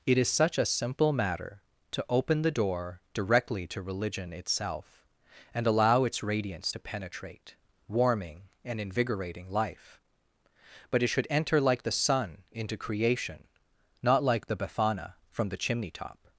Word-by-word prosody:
It 130 -1 +5
is 125 -2 +5
such 160 +1 +4
a - - +3
simple 150 +5 +2
matter 100 -4 -2 0.3
to - - -3
open 135 +5 +2
the 165 +1 +3
door 90 - -2
directly 115 -3 +2
to 95 - -7
religion 95 -1 -5
itself 90 +2 -2 0.7
and 120 0 -1
allow 115 +3 +6
its 115 - -2
radiance 105 -5 -2
to - - -3
penetrate, - - -10 0.3
warming 105 -7 +1 0.2
and 120 -3 -4
invigorating 95 -4 -3
life. 105 +2 -4 0.9
But 125 - +3
it - - +5
should - - +1
enter 155 0 +3
like 130 -3 +3
the 115 - -2
sun 120 - +2
into 110 -1 -5
creation, 115 +4 -1 0.6
not - - +5
like - - +2
the - - -2
Befana 110 -5 -1 0.2
from 110 -4 -2
the 95 - -6
chimney 120 0 -2
top. - - -12
110 Hz, 150 wpm, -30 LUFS, 95-125 Hz, 0.9 s, allow